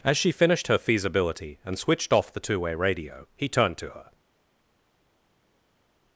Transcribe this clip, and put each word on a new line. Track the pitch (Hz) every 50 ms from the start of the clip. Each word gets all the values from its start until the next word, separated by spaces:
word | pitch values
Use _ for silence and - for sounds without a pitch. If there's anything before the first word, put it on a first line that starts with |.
| -
As | 131 147
she | - - 180
finished | 156 - 170 170 175 - -
her | - 113 98
feasibility | - - 113 104 92 98 82 98 90 85 80 - - 76 73 _ _
and | 92 92
switched | - - - 165 - - - 127
off | 107 - - -
the | 104
two | - - 107 90
way | 85 85 82
radio, | 80 92 98 92 85 78 71 65 65 - _ _
he | _ 143
turned | 139 - 127 113 95 101
to | - - -
her. | - 76 - - _ _ _ _ _ _ _ _ _ _ _ _ _ _ _ _ _ _ _ _ _ _ _ _ _ _ _ _ _ _ _ _ _ _ _ _ _ _ _ _ _